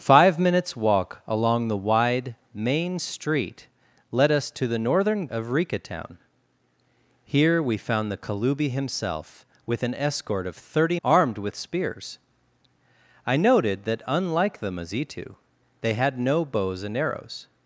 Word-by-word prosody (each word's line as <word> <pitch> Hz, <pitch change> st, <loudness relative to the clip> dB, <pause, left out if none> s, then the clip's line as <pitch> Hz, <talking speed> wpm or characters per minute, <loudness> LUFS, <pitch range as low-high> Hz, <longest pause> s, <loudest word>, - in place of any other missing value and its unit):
Five 170 Hz, +5 st, +8 dB
minutes' 180 Hz, 0 st, +2 dB
walk 105 Hz, -5 st, +1 dB
along 115 Hz, +1 st, +1 dB
the 105 Hz, -2 st, -1 dB
wide, 120 Hz, +5 st, +1 dB, 0.2 s
main 150 Hz, -, -1 dB
street 150 Hz, -4 st, -3 dB, 0.4 s
led 140 Hz, +5 st, +4 dB
us 145 Hz, -3 st, +1 dB
to 130 Hz, -, -4 dB
the 115 Hz, -2 st, -1 dB
northern 190 Hz, -, +1 dB
of 115 Hz, +1 st, -5 dB
Rica 165 Hz, +6 st, 0 dB
Town. -, -, -11 dB, 1.1 s
Here 160 Hz, +4 st, +4 dB
we 120 Hz, -8 st, 0 dB
found 110 Hz, 0 st, -2 dB
the 100 Hz, -, -4 dB
Kalubi 135 Hz, +7 st, -1 dB
himself 125 Hz, -, -5 dB, 0.2 s
with 120 Hz, +1 st, -3 dB
an 125 Hz, 0 st, 0 dB
escort 135 Hz, -10 st, -3 dB
of 90 Hz, -, -8 dB
thirty 165 Hz, +2 st, 0 dB
armed 125 Hz, -12 st, +5 dB
with 105 Hz, 0 st, -6 dB
spears; -, -, -5 dB, 1.1 s
I 125 Hz, +2 st, +2 dB
noted 165 Hz, -, +4 dB
that 110 Hz, 0 st, -2 dB
unlike 175 Hz, +6 st, 0 dB
the 100 Hz, -3 st, -5 dB
Mazitu 85 Hz, -2 st, -7 dB, 0.4 s
they 115 Hz, -1 st, 0 dB
had 130 Hz, +3 st, 0 dB
no 140 Hz, +7 st, +2 dB
bows 95 Hz, -, -3 dB
and 105 Hz, +1 st, -5 dB
arrows. -, -, -4 dB
125 Hz, 145 wpm, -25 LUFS, 110-160 Hz, 1.1 s, Five